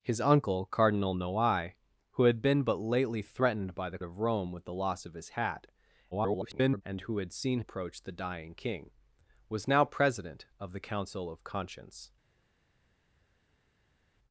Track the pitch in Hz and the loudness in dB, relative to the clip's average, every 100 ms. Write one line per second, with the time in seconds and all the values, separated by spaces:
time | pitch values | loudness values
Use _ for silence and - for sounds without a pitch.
0 | - 113 120 147 107 92 95 - 110 104 | -2 0 6 4 4 -2 -2 4 4 6
1 | 95 92 90 98 117 92 85 _ _ _ | 2 0 0 2 2 2 -2 _ _ _
2 | _ - 123 117 131 143 120 92 110 120 | _ 4 4 6 2 4 2 0 2 0
3 | 127 117 - - 127 107 95 87 90 87 | 2 -2 -6 2 2 2 -4 -4 -6 -6
4 | 87 90 113 110 90 87 - 90 95 90 | -8 -2 0 0 -2 -6 -8 -4 -2 -4
5 | - 82 - - 110 80 - _ _ _ | -8 -12 -10 -4 -4 -4 -14 _ _ _
6 | _ 92 107 95 98 - 131 131 98 95 | _ -2 0 -2 -4 0 2 2 -4 -8
7 | - 104 92 - 131 127 107 98 90 - | -4 -4 -4 -4 -2 -2 -4 -8 -8 -8
8 | - 90 92 87 80 85 127 90 69 _ | -12 -8 -6 -6 -10 -8 -6 -6 -10 _
9 | _ _ _ _ _ 110 - 139 143 - | _ _ _ _ _ -4 2 4 4 4
10 | 143 117 85 69 - _ 95 95 - 104 | 2 2 -10 -14 -20 _ -10 -10 -6 -4
11 | 95 98 87 80 - 101 92 - - - | -4 -6 -8 -8 -6 -6 -6 -10 -16 -18
12 | - _ _ _ _ _ _ _ _ _ | -20 _ _ _ _ _ _ _ _ _
13 | _ _ _ _ _ _ _ _ _ _ | _ _ _ _ _ _ _ _ _ _
14 | _ _ _ | _ _ _